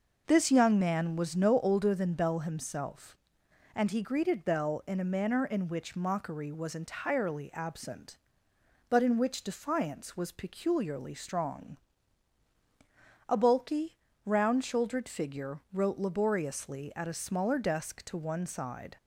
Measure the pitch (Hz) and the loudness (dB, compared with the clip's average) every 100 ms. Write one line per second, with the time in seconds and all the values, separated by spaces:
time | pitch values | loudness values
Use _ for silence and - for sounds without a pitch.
0 | _ _ - 320 - 262 233 208 180 160 | _ _ 4 6 8 8 8 6 4 2
1 | 170 165 170 170 196 254 190 196 208 190 | 0 0 0 4 6 6 4 4 4 2
2 | 180 165 165 165 160 156 - 151 139 - | 0 2 0 0 -4 -6 -6 -6 -8 -10
3 | - - _ _ _ _ _ - 208 220 | -20 -20 _ _ _ _ _ -2 -2 -2
4 | 202 277 339 240 170 160 151 151 - 190 | -2 -2 0 0 0 0 0 -2 -4 -4
5 | 180 190 208 254 262 208 175 165 - 180 | -2 0 0 0 0 -2 -2 -4 -6 -4
6 | 185 196 - 151 147 160 160 160 160 - | -2 -2 -4 -8 -6 -6 -6 -6 -10 -8
7 | - 285 190 147 143 - 165 - - 85 | -2 0 0 -4 -8 -8 -8 -8 -12 -12
8 | - - _ _ _ _ _ _ _ 240 | -14 -20 _ _ _ _ _ _ _ 4
9 | 247 233 254 - - - - 320 165 - | 4 4 0 -2 -8 -8 -2 -2 -2 -6
10 | - - 175 - 190 - 330 339 170 143 | -10 -6 -6 -6 -12 -4 0 0 0 -6
11 | 143 143 - 180 151 131 - - _ _ | -8 -12 -4 -2 -2 -6 -14 -18 _ _
12 | _ _ _ _ _ _ _ _ _ _ | _ _ _ _ _ _ _ _ _ _
13 | - _ - 240 240 254 262 302 320 _ | -20 _ -2 4 6 6 2 -4 -4 _
14 | _ _ - 208 214 254 - 240 233 254 | _ _ 0 2 4 2 0 -2 0 -2
15 | - - 147 139 139 147 _ 190 196 180 | -6 -6 -6 -4 -8 -10 _ 0 0 0
16 | 196 185 214 208 147 - - 139 143 - | -4 0 2 2 -2 -6 -10 -10 -10 -8
17 | 170 165 - 185 196 277 202 156 - - | -6 -6 -4 -2 0 0 0 -2 -4 -14
18 | - 175 156 165 175 - 127 123 - - | -10 -8 -4 -4 -4 -6 -8 -8 -14 -16